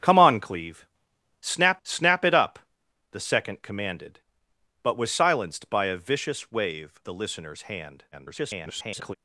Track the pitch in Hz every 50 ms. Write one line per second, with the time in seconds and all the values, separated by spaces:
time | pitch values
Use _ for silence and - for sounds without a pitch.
0 | - - 185 190 180 151 123 104 - - 95 85 82 82 82 - - _ _ _
1 | _ _ _ _ _ _ _ _ - - - - 175 185 185 - _ - - -
2 | 160 175 180 180 - 180 170 156 107 - _ - _ _ _ _ _ _ _ _
3 | _ _ - 101 - - 131 117 - - 98 - - - 104 101 104 95 90 -
4 | 78 73 _ - _ _ _ _ _ _ _ _ _ _ _ _ _ 123 117 120
5 | 120 107 - - 165 175 165 123 101 85 - - - _ 117 104 98 95 92 90
6 | 85 - 139 143 - 151 139 - - _ 113 113 104 90 80 78 78 76 _ -
7 | _ - 90 90 107 95 - - 82 78 76 - - - 107 87 80 73 71 69
8 | _ _ - 71 67 69 - - 151 - 107 90 80 82 - - - 113 98 -
9 | - - 98 _